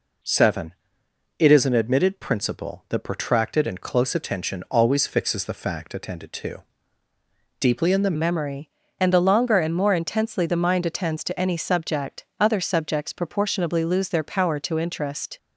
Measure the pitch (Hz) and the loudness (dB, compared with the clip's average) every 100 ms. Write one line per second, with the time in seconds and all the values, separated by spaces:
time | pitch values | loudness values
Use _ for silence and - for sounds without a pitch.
0 | _ _ - - 113 101 82 _ _ _ | _ _ -6 4 4 4 -8 _ _ _
1 | _ _ _ _ 156 147 131 120 113 131 | _ _ _ _ 6 6 6 0 2 2
2 | 185 - - 107 - 85 80 - _ 113 | 0 -4 -4 -4 -4 -6 -8 -10 _ -6
3 | - - - 117 110 156 135 92 - 127 | -4 -6 0 0 2 0 -2 -4 -2 0
4 | 131 160 - 95 - 90 - 120 117 143 | 0 -2 -4 -6 -4 -8 -2 2 2 2
5 | - - - 101 - 92 - 82 78 95 | 0 -2 -2 -6 -6 -6 -6 -6 -8 -10
6 | - 85 80 - 95 - _ _ _ _ | -8 -10 -10 -8 -8 -8 _ _ _ _
7 | _ _ _ _ _ _ 127 120 170 196 | _ _ _ _ _ _ 0 2 2 2
8 | 202 151 165 175 147 139 151 _ _ _ | 0 0 0 -2 -4 -6 -12 _ _ _
9 | 185 180 185 208 247 202 160 170 202 180 | 4 4 4 2 4 2 2 0 2 2
10 | 170 220 220 - 170 170 175 185 165 - | 0 -2 -2 -2 0 2 2 2 0 -2
11 | 170 156 - - 185 170 - 175 - 151 | -4 -2 -4 -2 -2 -2 0 -2 0 -4
12 | 139 - _ _ 214 208 - 170 160 151 | -4 -10 _ _ 0 2 0 -2 0 -4
13 | - - 170 - 202 - 170 165 165 185 | -4 -6 -4 -2 -2 -2 0 0 2 0
14 | 190 160 156 - 180 147 - 160 170 - | 0 -2 -2 -2 0 -2 -2 -2 -2 -4
15 | 147 147 - - _ | -6 -6 -12 -14 _